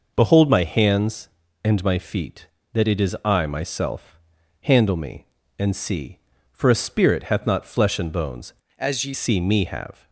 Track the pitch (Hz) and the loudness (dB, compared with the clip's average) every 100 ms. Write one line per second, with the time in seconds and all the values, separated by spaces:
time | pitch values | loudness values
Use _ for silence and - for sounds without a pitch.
0 | _ - 113 160 151 107 85 - 107 101 | _ 0 4 6 6 2 2 2 2 2
1 | 107 - - _ _ _ - 101 95 92 | 0 -6 -18 _ _ _ -2 0 0 -2
2 | - 98 78 - - _ _ 113 107 98 | -4 -6 -6 -12 -20 _ _ -2 0 2
3 | 98 107 107 95 76 73 82 - 80 55 | 0 0 0 0 0 -4 -6 -4 -4 -6
4 | - _ _ _ _ _ - 127 104 85 | -14 _ _ _ _ _ 2 4 4 -2
5 | 71 - _ _ _ - 101 95 - 90 | -6 -12 _ _ _ -4 -2 -2 -4 -6
6 | 65 - _ _ _ _ 135 117 - - | -6 -16 _ _ _ _ 2 2 0 0
7 | 175 82 - 104 - 95 - - 104 - | 2 2 -2 -2 0 -4 -2 0 0 0
8 | 85 85 76 60 - _ _ _ 135 131 | -4 -4 -6 -8 -16 _ _ _ -6 -4
9 | 139 135 - 98 90 107 87 64 50 - | -6 -4 0 0 2 0 0 -6 -12 -18
10 | _ | _